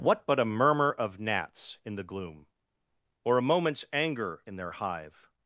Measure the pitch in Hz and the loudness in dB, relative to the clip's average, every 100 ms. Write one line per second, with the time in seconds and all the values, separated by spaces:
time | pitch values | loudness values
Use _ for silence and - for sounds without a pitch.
0 | 131 214 - 135 113 107 139 151 143 - | 2 2 2 2 2 4 4 6 2 0
1 | 110 92 110 101 78 - - - 110 101 | -4 -4 -2 -2 -2 -10 -10 -10 -10 -8
2 | 90 95 90 78 73 _ _ _ _ _ | -8 -8 -8 -12 _ _ _ _ _ _
3 | _ _ 117 123 127 175 165 143 - 143 | _ _ 2 2 4 2 2 -2 -4 -2
4 | 160 127 98 80 - 95 90 - 98 85 | -2 -2 -6 -8 -14 -10 -8 -6 -6 -6
5 | 78 _ _ _ | -10 _ _ _